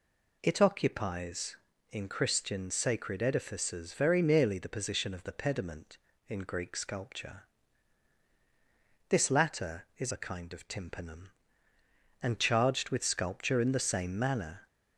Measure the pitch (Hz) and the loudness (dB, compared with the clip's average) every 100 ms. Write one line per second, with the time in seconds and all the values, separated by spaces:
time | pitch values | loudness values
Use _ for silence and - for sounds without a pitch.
0 | _ _ _ _ - - 202 - 139 - | _ _ _ _ 0 6 6 6 -2 0
1 | 101 87 87 87 - - _ _ _ 110 | -4 -2 -6 -6 -10 -10 _ _ _ -8
2 | 98 - 139 - - 98 92 - 135 113 | -6 -2 0 0 -2 -4 -4 -2 0 0
3 | - 95 120 143 - 98 - 87 85 - | -4 0 0 0 -4 -6 -4 -6 -10 0
4 | 147 180 160 156 117 95 - 107 101 98 | 4 6 6 6 6 2 -4 -6 -2 -2
5 | 104 92 - - 143 127 90 78 - - | -2 -6 -8 -2 -2 0 -4 -8 -16 -20
6 | _ _ _ 104 92 92 90 - - 101 | _ _ _ -8 -4 -4 -4 -8 -6 -8
7 | 95 - - 95 - _ _ _ _ _ | -8 -12 -12 -14 -20 _ _ _ _ _
8 | _ _ _ _ _ _ _ _ _ _ | _ _ _ _ _ _ _ _ _ _
9 | _ 190 - 135 160 - 85 85 - - | _ 2 6 4 4 0 -6 -8 -14 -8
10 | 127 95 - 90 85 87 - - 87 - | -6 -6 -6 -8 -8 -12 -10 -10 -8 -10
11 | 85 82 95 _ _ _ _ _ _ _ | -10 -12 -18 _ _ _ _ _ _ _
12 | _ _ 131 110 - 113 127 131 - 131 | _ _ -4 0 4 6 4 2 -2 -2
13 | - - 90 95 - 127 123 131 - 101 | 0 -2 -4 -4 0 2 4 2 0 -2
14 | 90 95 131 131 80 87 - _ _ | -2 -2 0 0 -4 -10 -20 _ _